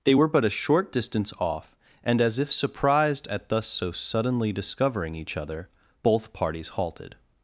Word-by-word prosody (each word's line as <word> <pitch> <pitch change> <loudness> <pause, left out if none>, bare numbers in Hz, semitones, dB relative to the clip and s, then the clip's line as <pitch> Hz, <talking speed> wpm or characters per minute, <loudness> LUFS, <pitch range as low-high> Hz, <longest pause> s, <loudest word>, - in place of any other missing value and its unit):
They 135 - +6
were 150 +4 +7
but 155 -7 +3
a 105 - +3
short 160 - +2
distance 110 -4 -1
off, - - -3 0.3
and 120 0 +3
as 115 +1 +3
if 145 +1 0
surprised 145 +1 +2
at 105 - -5
thus 110 0 0
so 90 -5 -1
suddenly 115 +3 0
discovering 100 -3 -1
each 80 -1 -7
other, 80 +3 -9 0.3
both 110 0 +2
parties 80 0 -4
halted. - - -6
115 Hz, 170 wpm, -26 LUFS, 100-140 Hz, 0.3 s, were